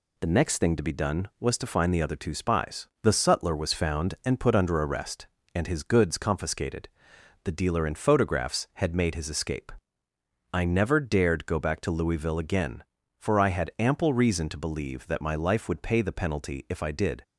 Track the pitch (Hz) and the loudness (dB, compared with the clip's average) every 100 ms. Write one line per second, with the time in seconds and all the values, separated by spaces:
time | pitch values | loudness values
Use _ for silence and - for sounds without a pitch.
0 | _ _ 85 98 151 - 87 78 76 69 | _ _ 2 2 2 2 2 2 -2 -2
1 | 73 80 98 _ 120 - 127 95 87 87 | -2 -2 -6 _ -2 -2 -2 0 2 2
2 | 78 80 - 73 - 104 - - - _ | 0 -4 -6 -6 -2 -2 -2 -10 -14 _
3 | 110 - - - 87 76 78 - 80 76 | 2 4 4 2 2 -2 -2 -2 0 0
4 | 90 - 127 127 127 107 90 80 76 69 | -2 -2 -2 2 4 4 2 0 0 -4
5 | - - - _ _ 87 82 82 - 117 | -6 -12 -16 _ _ -6 -4 -6 2 4
6 | 95 - - 98 85 - 67 - - _ | 4 0 -2 -2 -4 -6 -6 -8 -16 _
7 | - - - _ - 78 90 82 78 76 | -20 -20 -20 _ -8 0 0 2 0 0
8 | - 147 107 73 62 - - - 90 87 | 4 4 4 0 -2 -6 -8 -4 -2 0
9 | 85 85 76 76 - 71 - - _ _ | 0 -2 -6 -6 -4 -6 -10 -20 _ _
10 | _ _ _ _ _ 90 87 90 107 151 | _ _ _ _ _ 0 2 2 4 2
11 | 127 101 87 80 - 80 78 80 - 82 | 2 4 4 2 0 -2 0 -2 -2 0
12 | 82 82 80 82 80 95 73 58 - _ | 0 0 -2 -4 -2 -2 -2 -6 -18 _
13 | _ _ - 104 98 90 82 - 120 147 | _ _ 0 2 4 2 -4 0 0 2
14 | 160 120 120 87 78 76 80 78 69 64 | 2 4 4 2 -2 -4 -6 -4 -6 -8
15 | - 80 78 78 82 110 - 85 - 117 | -6 -4 -2 -2 0 0 -2 -6 0 0
16 | 95 - 87 73 - 69 - 85 80 73 | 0 -2 -4 -4 -6 -10 -8 -6 -6 -2
17 | 95 62 _ | -2 -4 _